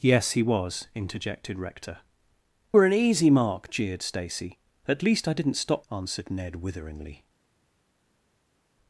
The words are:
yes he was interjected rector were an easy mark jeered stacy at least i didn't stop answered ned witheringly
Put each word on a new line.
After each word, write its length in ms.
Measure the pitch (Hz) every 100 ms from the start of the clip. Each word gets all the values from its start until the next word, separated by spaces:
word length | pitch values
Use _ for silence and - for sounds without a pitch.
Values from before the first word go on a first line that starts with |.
yes 300 | 127 123 -
he 100 | 123
was 460 | 113 107 90 - -
interjected 640 | 110 98 104 107 90 - 95
rector 400 | 90 - - 87 _ _ _ _ _ _ _
were 140 | 208 190
an 60 |
easy 360 | 202 233 180 160
mark 400 | 139 113 92 -
jeered 320 | - 101 90
stacy 560 | - 95 87 - 92 - _ _ -
at 160 | 143
least 240 | 202 220 -
i 60 |
didn't 200 | 156 143
stop 340 | - - 147 _
answered 380 | 101 90 - 90
ned 260 | 95 90 85
witheringly 680 | 92 87 78 76 76 71 _ _ _ _ _ _ _ _ _ _ _ _ _ _ _ _